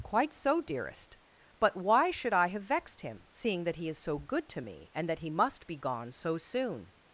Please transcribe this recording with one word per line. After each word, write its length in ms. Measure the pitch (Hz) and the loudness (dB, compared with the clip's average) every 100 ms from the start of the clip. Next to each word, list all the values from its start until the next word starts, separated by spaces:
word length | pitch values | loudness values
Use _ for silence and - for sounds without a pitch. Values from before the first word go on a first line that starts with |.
"Quite 300 | - 214 302 | 2 2 2
so, 280 | - 277 320 | 0 2 2
dearest; 560 | 285 135 76 - - - _ _ - _ | 2 -4 -2 -6 -10 -12 _ _ -20 _
but 160 | 214 | 2
why 360 | 196 185 233 349 | 4 6 6 6
should 220 | - 247 | 0 2
I 140 | 190 175 | 4 4
have 160 | 208 | 0
vexed 380 | 196 302 - - | 0 0 0 -8
him, 260 | 135 104 - | -10 -10 -12
seeing 340 | - 233 180 | -2 0 0
that 100 | 170 | -2
he 120 | 160 165 | -2 -4
is 100 | 156 | -4
so 200 | - 147 | -2 -4
good 320 | 147 302 - | -2 -4 -2
to 120 | 175 | -8
me, 300 | 113 78 78 | -8 -12 -10
and 140 | 147 165 | -4 -2
that 100 | 156 | -2
he 100 | 160 | -2
must 360 | 160 247 - - | 2 2 0 -10
be 100 | 151 | -4
gone 360 | 135 120 117 | -2 -2 -6
so 260 | 127 165 165 | -4 -2 -2
soon?" 540 | - 247 254 135 90 _ _ | -2 -2 -2 -4 -10 _ _